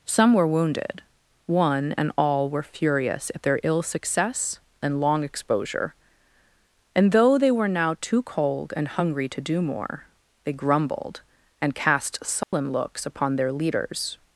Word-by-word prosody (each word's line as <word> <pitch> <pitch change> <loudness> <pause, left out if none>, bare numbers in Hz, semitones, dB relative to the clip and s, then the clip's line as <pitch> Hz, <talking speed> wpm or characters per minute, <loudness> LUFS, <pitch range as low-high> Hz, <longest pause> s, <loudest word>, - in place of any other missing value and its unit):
Some 225 +2 +6
were 180 -7 +5
wounded; 160 -1 -1 0.4
one 150 -5 +2
and 150 - -1
all 140 -1 +2
were 145 +1 -3
furious 140 -3 -1
at - - -13
their 140 0 +2
ill 160 +1 +2
success 175 +7 -1 0.2
and 145 -1 -1
long 150 +1 +2
exposure; - - -3 1.0
and 195 +2 +6
though 240 +6 +7
they 275 -1 +5
were 225 -4 +2
now 165 -4 +1
too 245 +1 +1
cold 140 - -3
and 150 -2 -2
hungry 145 -5 -2
to 135 - -8
do 160 +6 -1
more, 150 -6 -5 0.4
they 145 - -3
grumbled 145 +1 -1 0.4
and - - 0
cast - - +1
sullen - - -2
looks - - -4
upon 140 -1 -2
their 130 -1 0
leaders. 155 +4 -3
155 Hz, 150 wpm, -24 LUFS, 140-180 Hz, 1.0 s, though